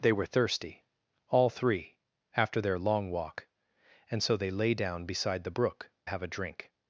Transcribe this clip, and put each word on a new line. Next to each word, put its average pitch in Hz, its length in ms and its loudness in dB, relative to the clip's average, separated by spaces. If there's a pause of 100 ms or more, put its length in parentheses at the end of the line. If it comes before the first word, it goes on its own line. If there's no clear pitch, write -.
They 120 100 6
were 98 140 2
thirsty, 95 580 -2 (460)
all 127 200 4
three, 110 480 -2 (380)
after 113 240 2
their 98 200 0
long 101 320 0
walk, 85 360 -6 (600)
and 110 140 -2
so 117 120 2
they 98 140 -2
lay 107 240 0
down 90 320 -2
beside 92 380 -4
the 92 80 -6
brook 104 420 -2 (140)
have 92 160 -6
a 90 60 -6
drink. 87 440 -8 (200)